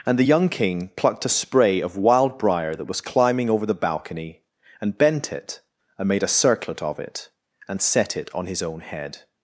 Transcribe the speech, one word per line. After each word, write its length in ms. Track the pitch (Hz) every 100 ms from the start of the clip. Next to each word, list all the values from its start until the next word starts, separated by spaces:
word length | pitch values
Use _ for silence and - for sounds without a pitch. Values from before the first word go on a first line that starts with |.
And 120 | - 123
the 60 |
young 280 | 131 156 180
King 400 | - 101 90 92
plucked 300 | - 131 107
a 40 | 127
spray 520 | - - 131 110 92
of 160 | 87 98
wild 400 | 104 127 135 127
briar 380 | 107 87 80
that 100 | 80
was 160 | 78 -
climbing 480 | - 131 123 127 117
over 160 | 110
the 80 | 107
balcony, 680 | 98 - 78 - 82 80 82 _ _ _ -
and 180 | 104 104
bent 340 | 151 151 -
it, 300 | - - - _ _ _ -
and 100 | 98
made 160 | 98
a 40 | 95
circlet 540 | - 135 110 - 82
of 180 | 78 76
it, 300 | - - - _ _ _ -
and 140 | 98
set 340 | - 123 101
it 180 | - 71
on 120 | 85
his 160 | 90 87
own 180 | 87 80
head. 440 | - 80 73 - _ _